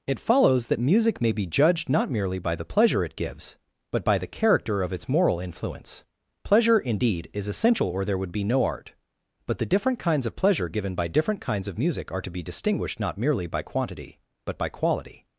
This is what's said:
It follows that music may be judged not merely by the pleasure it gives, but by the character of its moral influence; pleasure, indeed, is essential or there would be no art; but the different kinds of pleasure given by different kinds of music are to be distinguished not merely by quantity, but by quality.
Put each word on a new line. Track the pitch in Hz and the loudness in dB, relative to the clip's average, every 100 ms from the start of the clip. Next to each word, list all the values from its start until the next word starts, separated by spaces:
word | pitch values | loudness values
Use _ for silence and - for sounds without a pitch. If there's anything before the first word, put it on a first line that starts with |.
| - | -2
It | 135 | -4
follows | - 262 190 131 117 | 2 4 6 4 2
that | 127 | 0
music | 123 208 226 - | 4 4 2 2
may | 117 | 0
be | 107 92 | 0 -2
judged | - 156 175 - | 2 4 2 0
not | 151 220 | 0 2
merely | 117 95 92 | 0 0 -2
by | 87 85 | -2 -2
the | |
pleasure | 85 - 226 120 | -2 2 2 2
it | 85 - | -2 -2
gives, | 80 65 - - _ _ _ | -6 -4 -12 -12 _ _ _
but | 117 | -2
by | 98 98 | 2 0
the | 92 | 0
character | - 220 165 - 101 | 0 2 2 2 -2
of | 90 | -2
its | 90 - | -4 -2
moral | 147 165 87 | 2 2 0
influence; | 90 - 101 73 - - _ _ _ _ | -4 -6 -6 -6 -8 -10 _ _ _ _
pleasure, | - 214 226 226 | 2 4 6 2
indeed, | 127 104 120 85 82 | 2 0 0 0 -4
is | 101 101 | -6 -2
essential | 98 233 233 101 | 2 2 2 0
or | 90 98 | 0 -2
there | 95 | -2
would | 92 | -2
be | 101 | -2
no | 101 131 | 0 2
art; | 95 67 - _ _ _ _ _ - | 0 -2 -10 _ _ _ _ _ -6
but | 110 | -4
the | 107 | 0
different | 196 262 254 | 2 0 -2
kinds | 175 151 113 | 0 0 0
of | - | 0
pleasure | 196 160 87 | 0 2 -2
given | 104 95 | -2 -2
by | 90 85 | -2 0
different | 139 156 202 | 0 0 -4
kinds | - 104 98 | -2 -2 -2
of | 90 | -2
music | 156 113 - | -2 -2 -4
are | 92 | -6
to | 92 | -6
be | 87 | -6
distinguished | 85 - 214 175 87 - | -4 -2 0 -2 -4 -2
not | 98 92 | -4 -2
merely | 131 120 87 | -2 0 -2
by | 80 | -4
quantity, | - 131 123 80 67 - _ _ - | -4 -4 -4 -6 -12 -18 _ _ -10
but | - | -4
by | 82 | -6
quality. | - 170 107 - - _ | -2 -2 -2 -6 -20 _